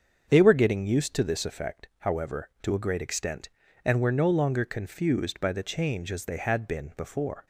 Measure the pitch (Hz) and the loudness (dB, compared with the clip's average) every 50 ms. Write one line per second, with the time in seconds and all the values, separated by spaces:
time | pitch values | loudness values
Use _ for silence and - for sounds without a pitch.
0 | _ _ _ _ _ _ 143 156 185 214 196 131 117 107 107 98 98 101 117 143 | _ _ _ _ _ _ 6 8 10 8 8 8 4 4 2 0 0 0 0 0
1 | 147 - - - 110 78 80 - - 80 - - 73 - - _ - _ _ _ | 0 0 -2 -2 0 0 -2 -4 -4 -8 -8 -8 -8 -8 -8 _ -20 _ _ _
2 | - 101 85 82 82 76 67 73 - - _ _ - - 98 98 101 98 92 85 | -4 -2 -2 -2 -4 -6 -6 -10 -10 -12 _ _ -4 -2 -2 0 0 -2 -2 -2
3 | 80 - - - - 87 76 - - - _ _ _ _ _ _ _ 123 120 120 | -4 -6 -6 -6 -4 -6 -6 -8 -12 -20 _ _ _ _ _ _ _ 0 2 2
4 | 123 120 123 135 156 180 180 160 147 139 131 123 120 - - 120 98 - - - | 2 2 2 2 2 2 2 2 2 0 0 -2 -4 -4 -4 -8 -8 -8 -6 -2
5 | 170 170 135 95 - 90 - - - 92 92 98 95 - - 160 165 156 123 90 | 0 0 2 2 0 -4 -4 -2 -4 -2 -2 -4 -6 -6 -4 -4 -2 -2 -2 -4
6 | 87 95 98 87 - - 90 80 - 117 113 117 110 - 82 78 73 80 - - | -6 -6 -8 -8 -6 -8 -8 -6 -2 -2 -2 -2 -2 -4 -6 -6 -6 -10 -10 -10
7 | 80 - - 143 147 135 - - _ | -12 -8 -6 -6 -6 -6 -8 -10 _